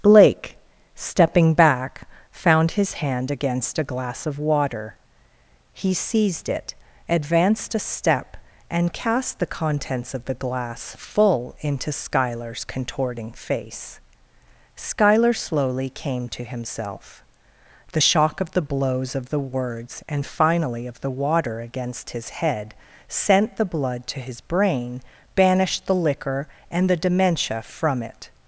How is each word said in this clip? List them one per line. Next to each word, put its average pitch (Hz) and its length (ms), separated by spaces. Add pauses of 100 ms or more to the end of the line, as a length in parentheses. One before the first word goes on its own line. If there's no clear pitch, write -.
Blake, 202 540 (380)
stepping 165 580
back, 139 540 (240)
found 160 400
his 202 220
hand 131 360
against 127 480
a 156 60
glass 127 420
of 143 140
water. 143 560 (800)
He 185 180
seized 208 560
it - 260 (340)
advanced 170 680
a 214 40
step - 580 (320)
and 170 240
cast - 460
the 180 60
contents 143 680
of 127 120
the 135 80
glass 123 640
full 147 600
into 143 320
Schuyler's 120 720
contorting 123 680
face... - 680 (760)
Schuyler 220 580
slowly 135 560
came 127 400
to - 140
himself. 113 840 (680)
The 156 100
shock 156 400
of 170 120
the 175 100
blows 131 540
of 127 160
the 147 80
words 123 680
and 143 180
finally 156 640
of 120 140
the 139 80
water 135 500
against 120 520
his 117 180
head, 110 460 (320)
sent 208 500
the 220 80
blood 127 420
to - 120
his 123 200
brain 131 640 (340)
banished 185 520
the 190 80
liquor, 143 540 (200)
and 180 200
the 180 80
dementia, 175 680
from 135 400
it... - 260 (180)